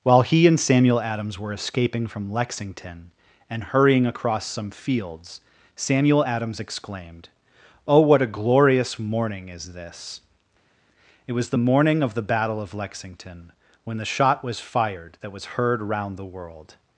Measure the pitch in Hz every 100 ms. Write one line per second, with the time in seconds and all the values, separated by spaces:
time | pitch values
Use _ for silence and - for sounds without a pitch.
0 | 127 127 123 160 170 160 - 127 123 120
1 | 110 107 107 104 104 101 - - 123 117
2 | 113 107 98 110 120 - 101 90 90 85
3 | 85 _ _ _ _ 113 98 131 139 131
4 | 123 - 120 113 - - 104 - - 123
5 | 92 80 85 - _ _ _ - - 135
6 | 147 147 135 117 117 104 104 - - 95
7 | 85 85 - _ _ _ _ _ - 147
8 | 151 143 123 101 110 127 143 131 120 -
9 | 107 110 113 98 92 87 85 87 85 -
10 | - - _ _ _ _ _ _ _ _
11 | _ _ - 120 117 127 123 131 156 156
12 | 131 110 104 113 110 107 101 104 98 -
13 | 95 87 92 87 85 _ _ _ - 110
14 | 107 - 135 139 127 110 - 123 110 92
15 | 82 - 107 98 - - 120 120 104 107
16 | 101 92 95 90 85 80 76 _ _